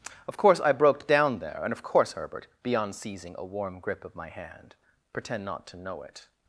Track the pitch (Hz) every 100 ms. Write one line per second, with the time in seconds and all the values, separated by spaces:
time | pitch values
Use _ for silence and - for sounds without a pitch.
0 | - - - - 208 170 147 131 147 127
1 | - 147 147 107 80 73 90 117 - 175
2 | 117 - 76 - - _ 123 117 104 92
3 | 110 98 87 87 92 101 98 92 101 92
4 | 85 90 80 95 80 - 120 - _ _
5 | _ - - 113 98 80 - 87 92 82
6 | 69 - _ _